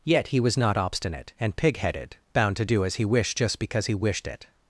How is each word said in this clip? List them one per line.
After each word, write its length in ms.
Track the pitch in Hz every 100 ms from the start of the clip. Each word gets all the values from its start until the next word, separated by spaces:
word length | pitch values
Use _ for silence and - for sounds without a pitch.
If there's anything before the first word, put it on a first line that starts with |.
Yet 240 | - 160 -
he 120 | 131
was 180 | 120 131
not 200 | 113 101
obstinate 560 | 92 - 95 73 - _
and 160 | 110
pig 220 | - 160 -
headed, 400 | - 71 120 - _
bound 240 | - 104 98
to 80 |
do 220 | 110 110
as 100 | 92
he 100 | -
wished 320 | 104 120 98 -
just 240 | 110 -
because 260 | 107 113 104
he 80 |
wished 340 | 104 107 101 -
it. 200 | - - _